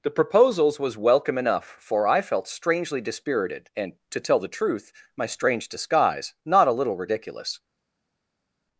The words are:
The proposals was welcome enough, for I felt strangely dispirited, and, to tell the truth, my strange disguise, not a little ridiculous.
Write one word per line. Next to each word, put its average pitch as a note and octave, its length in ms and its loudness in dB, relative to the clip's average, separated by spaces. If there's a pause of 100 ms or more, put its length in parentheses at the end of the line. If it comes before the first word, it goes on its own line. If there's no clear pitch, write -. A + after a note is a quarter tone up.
The D3 60 -2
proposals E3+ 680 2
was B2+ 180 -4
welcome B2+ 400 2
enough, A#2 420 -2
for G#2 280 -2
I D3 140 2
felt G#2 260 -4
strangely E3 540 -4
dispirited, G#2+ 760 -4
and, G2 180 -6 (160)
to - 100 -6
tell C3 200 0
the - 80 -6
truth, D#3 440 -4 (240)
my B2 100 -4
strange A#2+ 440 -2
disguise, F2 640 -2 (100)
not F3 240 4
a B2+ 40 2
little A#2 260 -2
ridiculous. F2+ 640 -6 (1200)